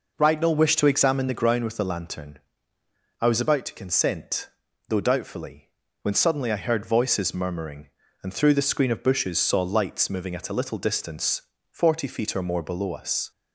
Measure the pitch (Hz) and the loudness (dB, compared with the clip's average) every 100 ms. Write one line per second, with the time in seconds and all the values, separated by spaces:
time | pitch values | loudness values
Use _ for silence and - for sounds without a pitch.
0 | _ _ 151 156 165 151 156 - 147 139 | _ _ 2 4 2 4 4 6 4 4
1 | 135 135 131 127 117 120 117 - 95 85 | 2 2 -2 2 2 2 -2 -2 -2 -2
2 | 85 - 73 73 _ _ _ _ _ _ | -6 -10 -12 -16 _ _ _ _ _ _
3 | _ _ 117 110 120 147 - - 95 - | _ _ 0 2 0 0 -2 -12 -4 0
4 | 143 87 - - - _ _ _ _ 107 | 0 -2 -6 -8 -8 _ _ _ _ 0
5 | 107 131 98 87 78 71 _ _ _ _ | 2 0 -2 -10 -10 -12 _ _ _ _
6 | 104 104 170 151 120 104 123 113 98 117 | -2 2 2 2 -2 -2 0 -2 2 2
7 | 123 - 92 92 92 87 78 71 73 _ | 2 0 -2 -2 -2 -2 -6 -10 -18 _
8 | _ _ 95 - 151 143 139 - 127 110 | _ _ -10 2 4 4 2 0 0 2
9 | 131 131 95 82 - 98 92 107 98 - | 2 0 -2 -2 0 0 2 0 0 -4
10 | - 98 90 87 - 101 135 107 104 - | -4 -2 -4 -6 -4 -4 -2 -2 -2 -2
11 | - 78 - - _ _ _ - 170 156 | -8 -6 -4 -4 _ _ _ 2 2 2
12 | 131 - 107 98 90 87 78 90 98 80 | -4 -4 -4 -4 -2 -2 -4 -4 -4 -6
13 | - - - _ _ | -6 -6 -6 _ _